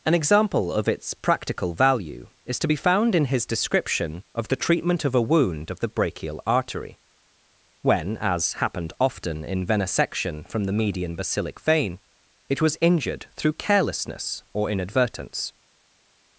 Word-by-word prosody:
An 160 - +4
example 175 - +3
of - - -1
its - - -1
practical 85 -2 -1
value 95 - +2 0.2
is 125 0 -3
to - - -1
be 155 - +3
found 185 +7 +3
in 150 -4 +4
his 130 -3 0
description 85 +2 0
of 115 -1 -3
the 135 - +1
treatment 170 +1 +1
of 135 -2 0
a 125 - +6
wound 115 - +1
of - - -9
the - - -1
brachial - - -3
artery, - - -1 0.8
when, 100 +7 +2
as 90 -5 +1
happened 85 -2 -3
often 85 -12 -1
in 95 +3 -3
venesection 95 -6 0
from 105 -3 -2
the 95 - -2
median 95 -5 -1
basilic - - -3
vein, 150 - +2 0.5
it 135 +3 -1
was 160 0 +3
injured 170 -3 +2
through 155 0 +1
carelessness 200 +1 0
or 105 +1 -1
inadvertence. 105 +5 -1
115 Hz, 150 wpm, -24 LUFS, -, 0.8 s, a